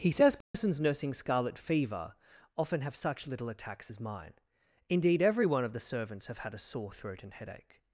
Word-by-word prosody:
He 175 - +4
says 280 - +8
persons 195 -9 -2
nursing 145 -2 +1
scarlet 125 -1 0
fever 145 -10 -1 0.4
often 160 -1 -1
have 145 -2 -5
such 155 -1 -2
little 125 -3 -6
attacks 105 +1 -8
as 115 -1 -13
mine; 105 -3 -9 0.6
indeed 175 0 +5
every 215 +2 +6
one 140 -6 +3
of 115 -2 -3
the 120 - -5
servants 110 -5 -5
have - - -9
had - - -7
a - - -11
sore 100 -2 -7
throat 100 -3 -11
and 100 0 -15
headache. - - -15
135 Hz, 195 wpm, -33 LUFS, 110-170 Hz, 0.6 s, says